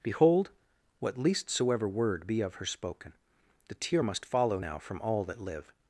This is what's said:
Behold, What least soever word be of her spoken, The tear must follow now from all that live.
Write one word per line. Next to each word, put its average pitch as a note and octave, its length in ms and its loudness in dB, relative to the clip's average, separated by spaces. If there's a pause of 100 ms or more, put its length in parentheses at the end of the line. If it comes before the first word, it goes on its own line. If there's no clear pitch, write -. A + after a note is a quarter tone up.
Behold, E3+ 480 4 (480)
What A#2+ 180 -4
least E3 320 0
soever A#2+ 380 2
word G2+ 400 -2
be A2 140 0
of F#2 140 -4
her F#2+ 100 -10
spoken, - 480 -8 (540)
The - 80 -10
tear - 280 0
must G#2 240 -2
follow A#2 340 2
now D#2+ 200 -4
from F2+ 240 -10
all G#2+ 240 0
that F2+ 160 -8
live. E2 320 -10 (160)